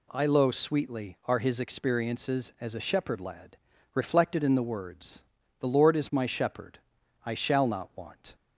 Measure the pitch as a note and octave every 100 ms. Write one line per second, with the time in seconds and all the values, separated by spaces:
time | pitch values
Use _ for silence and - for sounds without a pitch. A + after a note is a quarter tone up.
0 | _ B2+ D3 C#3+ C3+ - - D3 D3 A#2
1 | G2+ F2 - B2 B2+ A#2+ B2+ - C3+ A#2+
2 | A#2 A#2+ - C3 A#2+ _ A#2+ A2 - F#3+
3 | - G#2 F#2 E2 - - _ _ _ C3+
4 | - E3 E3+ E3 D3 C3 A#2+ G#2+ F#2 E2+
5 | - - _ _ _ _ B2+ C#3 D#3 D#3+
6 | C#3 C#3 B2+ - B2 - F2+ - _ _
7 | _ _ A#2 A2 - C#3 C3 G2 F2+ -
8 | E2 - - - _